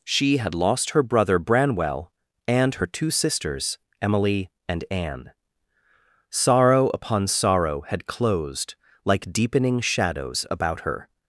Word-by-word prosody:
She 140 0 +3
had 115 -9 -4
lost 90 +9 +1
her 150 - +5
brother 105 -7 +3
Branwell 120 - 0 0.4
and 130 +2 +2
her - - -2
two 160 0 -4
sisters 80 - 0 0.2
Emily 100 -2 0 0.2
and 85 -2 -4
Anne. 80 -9 -6 1.0
Sorrow 130 +1 +5
upon 100 -3 -2
sorrow 85 -7 +2
had - - -7
closed 80 - -3 0.3
like 95 -2 0
deepening 125 +4 +1
shadows 115 - -1
about - - -3
her. - - -6
105 Hz, 120 wpm, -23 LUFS, 90-130 Hz, 1.0 s, her